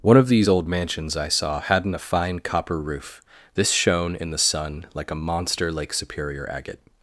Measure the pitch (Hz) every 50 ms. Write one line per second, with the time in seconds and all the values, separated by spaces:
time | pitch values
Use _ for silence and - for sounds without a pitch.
0 | - 104 117 135 131 123 123 110 104 101 95 92 80 82 90 90 87 82 - -
1 | 80 78 73 80 76 73 - - - 76 76 73 - - 98 92 87 101 82 80
2 | - - - 87 87 90 90 87 _ - - 82 80 - 87 80 76 73 73 69
3 | - - - - _ _ - - - _ _ - 104 - - - - - 90 87
4 | 87 87 87 - 82 82 78 78 - - - 78 76 76 73 76 - - _ 78
5 | 73 - 78 78 80 80 85 85 87 - - - 90 82 80 76 76 - - -
6 | - - - - 73 73 71 71 - - - 135 - - - _ _ _ _ _